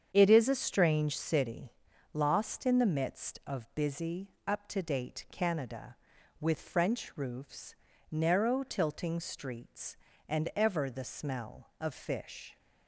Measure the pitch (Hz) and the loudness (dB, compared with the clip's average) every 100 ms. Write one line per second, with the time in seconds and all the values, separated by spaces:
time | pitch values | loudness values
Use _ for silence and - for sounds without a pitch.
0 | _ 196 196 220 226 269 - - 170 156 | _ 6 10 10 8 0 0 2 4 4
1 | 151 - - 151 120 117 123 _ _ _ | 0 -4 0 0 0 -6 -14 _ _ _
2 | _ 151 147 180 - - 254 247 240 143 | _ 0 2 2 0 -2 2 4 4 2
3 | 135 - - - - 135 113 - 147 139 | -2 -4 -14 -12 -8 -8 -6 -2 -2 -2
4 | 165 175 196 _ - 202 - 196 170 135 | -6 -6 -10 _ -4 -4 -2 -4 -2 -2
5 | 123 - - - 180 165 123 113 113 - | -2 -12 -16 -2 0 0 -4 -8 -12 -18
6 | _ - _ _ 156 156 - 180 180 233 | _ -20 _ _ -2 -2 0 2 2 0
7 | - - 131 123 139 - - - _ _ | -6 -6 -6 -6 -10 -16 -18 -20 _ _
8 | _ 156 160 185 226 262 269 - 156 - | _ -2 2 2 2 0 -2 -2 -2 -2
9 | 170 165 - - 135 117 123 - - - | -4 -4 -6 -10 -8 -8 -12 -14 -16 -16
10 | _ _ - 156 156 - 220 180 135 123 | _ _ -4 -2 -2 0 0 2 -4 -4
11 | 127 - 147 131 110 127 - _ 160 - | -10 -6 -4 -4 -6 -14 -20 _ -8 -8
12 | - 139 - - - - _ _ | -6 -6 -6 -16 -16 -20 _ _